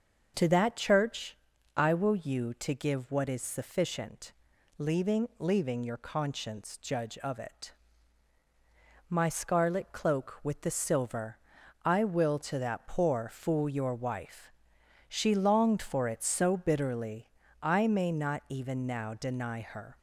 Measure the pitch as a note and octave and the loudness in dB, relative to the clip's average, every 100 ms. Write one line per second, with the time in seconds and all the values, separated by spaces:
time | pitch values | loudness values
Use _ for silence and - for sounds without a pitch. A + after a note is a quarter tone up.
0 | _ _ _ - E3+ F3 A3+ - - G3 | _ _ _ 0 4 6 4 -2 4 6
1 | A3 - - - _ _ _ - D3+ E3+ | 4 -4 -12 -16 _ _ _ 2 2 4
2 | G#3 G#3 C#3+ C3 A#2+ A#2+ - C3 D3 C3+ | 2 0 -2 -2 -2 -4 -4 -2 0 -2
3 | B2 C#3 C#3 B2+ - - - - E3+ - | -2 -2 -2 -4 -6 -8 -4 -2 -2 -2
4 | G#2 A2 - _ _ _ _ - D3+ E3+ | -10 -12 -18 _ _ _ _ -6 0 0
5 | F#3 G#3+ A#3 _ D#3+ G3+ C3 A#2+ A#2+ A#2 | 2 0 -2 _ 0 2 0 -2 -4 -8
6 | - D#3 D3 - - G#2+ - - - C3 | -6 -4 -2 -4 -8 -10 -14 -14 -6 -4
7 | A2+ - C#3 B2 - _ - - _ _ | -4 -8 -8 -8 -12 _ -18 -18 _ _
8 | _ _ _ _ _ _ _ _ - - | _ _ _ _ _ _ _ _ -20 -20
9 | _ E3+ E3 - - F3 E3+ F#3 - - | _ 0 0 -2 0 2 2 0 -6 -2
10 | G#3+ F#3 - - C#3+ D3 E3+ - - D3+ | 0 0 -2 -8 -6 -4 -4 -4 0 0
11 | B2 A#2 A2 - _ - - _ E3 F3+ | 0 -6 -8 -12 _ -20 -20 _ 0 2
12 | A3 E3+ D#3 D3 - C#3 B2 A#2 - - | 2 2 2 0 -4 -4 -4 -6 -6 0
13 | E3+ A#2+ A2+ - - D#3 D3 C#3 C3 A#2+ | 2 2 -4 -6 0 0 0 -2 -2 -2
14 | A#2+ G2+ - - - _ _ _ _ - | -4 -4 -8 -20 -20 _ _ _ _ -20
15 | _ - A3 G3+ G3 A3 A3+ G#3+ - C3+ | _ 0 2 4 6 6 6 2 0 0
16 | A#2+ A2+ - - F3+ F#3 F3 D3+ C#3 A#2+ | 0 -2 -4 2 2 4 2 2 0 -2
17 | A2+ A2 - _ _ - - F#3+ A3+ G3+ | -6 -8 -16 _ _ -6 0 2 4 2
18 | F3+ D#3 D3 D3 _ C3+ B2+ C3 B2+ A#2+ | 2 0 -2 -4 _ -8 -4 -4 -2 -4
19 | A2 A2+ C3 B2+ A#2+ A2+ A2 A2 G#2+ - | -6 -6 -6 -4 -4 -6 -8 -12 -14 -18